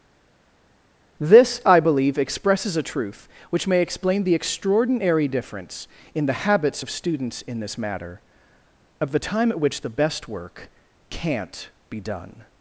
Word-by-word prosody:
This, 240 +9 +8
I 180 -3 +9
believe, 140 -3 +1
expresses 195 - 0
a 160 - +1
truth 105 -8 -7 0.2
which 175 +3 -2
may 180 -2 +3
explain 185 +3 -1
the 180 -2 +3
extraordinary 195 - +1
difference 105 - -8 0.3
in 155 -2 -1
the 135 - +1
habits 160 - 0
of - - -10
students 145 -9 -5
in 120 -3 -9
this 105 +1 -8
matter 90 -6 -8 0.8
of 150 -2 -3
the 150 - +1
time 230 +2 0
at 165 - -7
which 140 -1 -1
the - - -7
best 150 +6 -2
work - - -13 0.4
can't - - -6 0.2
be - - -9
done. - - -11
155 Hz, 150 wpm, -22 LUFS, 135-195 Hz, 0.8 s, I